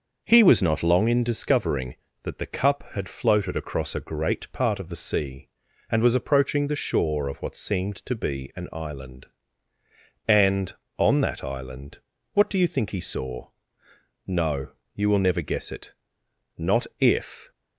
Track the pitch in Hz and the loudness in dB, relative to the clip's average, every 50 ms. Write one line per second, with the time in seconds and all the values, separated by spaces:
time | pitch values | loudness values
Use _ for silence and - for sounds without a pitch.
0 | _ _ _ _ _ - 226 240 220 175 120 - 95 82 76 - - 85 87 90 | _ _ _ _ _ 4 6 8 8 8 6 6 4 2 2 2 4 4 4 4
1 | 107 117 120 123 117 120 117 - - - 139 123 - 82 73 67 65 64 - _ | 4 4 2 2 2 0 -2 -2 0 2 0 2 2 0 -2 -2 -4 -6 -10 _
2 | _ _ _ _ _ 90 80 - - - - - - 143 143 _ - - - 101 | _ _ _ _ _ -10 -6 -6 -8 -8 -4 0 0 0 0 _ -10 -8 -8 -8
3 | 95 - - - - 120 107 107 98 95 78 78 - - - 82 78 - - 87 | -8 -6 -10 -2 2 4 4 4 2 0 -4 -4 -6 -2 -2 -2 -2 -2 -4 -6
4 | 78 - 80 76 78 87 110 - - _ - - 131 117 104 - 90 82 87 - | -6 -4 -4 -2 0 0 -2 -2 -6 _ -6 -2 -2 -2 -2 -2 -6 -6 -4 -2
5 | - - - 85 76 67 65 69 - _ _ _ _ _ _ _ _ _ 117 110 | -2 0 0 -2 -2 -4 -8 -12 -16 _ _ _ _ _ _ _ _ _ 0 2
6 | 113 120 117 123 - - 147 139 139 - - 143 143 143 147 - - - - 107 | 2 2 2 2 0 2 2 2 2 2 0 -2 0 0 -2 -4 -4 -2 0 0
7 | 85 78 76 73 71 69 69 - - 73 - - - - 101 92 92 101 101 - | 0 2 0 -2 -2 -4 -4 -4 -6 -6 -4 -4 -4 -2 -2 -2 -2 -2 -4 -8
8 | _ - 127 107 - 78 69 67 65 - _ 87 90 - - 80 80 76 73 67 | _ -6 -6 -4 -2 -4 -4 -4 -6 -8 _ -8 -8 -8 -6 -6 -6 -6 -6 -8
9 | 65 64 65 65 65 _ _ _ _ _ _ _ _ _ _ _ _ _ _ _ | -8 -12 -12 -16 -18 _ _ _ _ _ _ _ _ _ _ _ _ _ _ _
10 | _ _ _ _ _ - 107 104 98 98 98 98 95 90 - _ _ _ _ - | _ _ _ _ _ 2 4 4 4 4 2 0 -2 -4 -8 _ _ _ _ 2
11 | 87 95 127 147 117 73 - - - 67 67 65 65 64 64 65 69 69 - - | 2 4 4 2 0 0 -2 -4 -6 -6 -6 -6 -6 -8 -8 -10 -10 -12 -14 -18
12 | _ _ _ _ _ _ _ 202 214 - - 190 180 160 - 135 110 - - 92 | _ _ _ _ _ _ _ 0 0 2 2 0 0 2 2 -2 -2 -2 -2 -4
13 | - - - 76 65 65 62 62 - _ _ _ _ _ _ _ _ _ _ _ | -4 -2 -4 -4 -4 -4 -6 -8 -10 _ _ _ _ _ _ _ _ _ _ _
14 | _ _ _ _ _ - 92 87 82 78 76 69 69 - _ _ _ _ _ - | _ _ _ _ _ -2 0 0 0 0 -2 -2 -4 -8 _ _ _ _ _ -2
15 | 104 104 104 98 95 92 85 87 78 - 80 80 - - - - - - _ _ | 0 2 2 4 4 2 2 0 -2 -2 -4 -4 -4 -6 -6 -8 -10 -16 _ _
16 | _ _ _ _ _ _ _ _ _ _ _ - 80 90 101 120 - - _ _ | _ _ _ _ _ _ _ _ _ _ _ -4 0 2 2 0 0 -4 _ _
17 | 131 123 82 - - - - - - - _ _ _ _ _ | 2 2 2 2 -2 -8 -14 -14 -16 -20 _ _ _ _ _